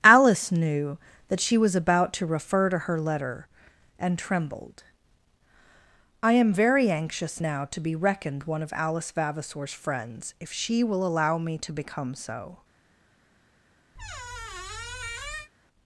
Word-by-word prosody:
Alice 225 -3 +10
knew 150 -4 0 0.3
that 190 - -1
she 230 +5 +4
was 215 -4 +4
about 180 0 +4
to 185 - -2
refer 185 +4 +1
to 185 -1 0
her 170 0 -2
letter, 155 -3 -4 0.5
and 180 -1 -1
trembled. 170 -3 -5 1.4
"I 225 - +6
am 230 -4 +6
very 240 +4 +5
anxious 160 0 -3
now 150 -4 -3
to 155 +6 -8
be 160 0 -3
reckoned 160 -6 -1
one 160 -1 -3
of 155 - -9
Alice 160 +1 -3
Vavasor's 150 -2 -5
friends, 120 -6 -7
if 170 - -12
she 235 +1 +1
will 190 -4 0
allow 165 -2 +2
me 165 -1 -4
to 160 - -8
become 145 -3 -7
so." - - -11
165 Hz, 130 wpm, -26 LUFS, 155-190 Hz, 1.4 s, Alice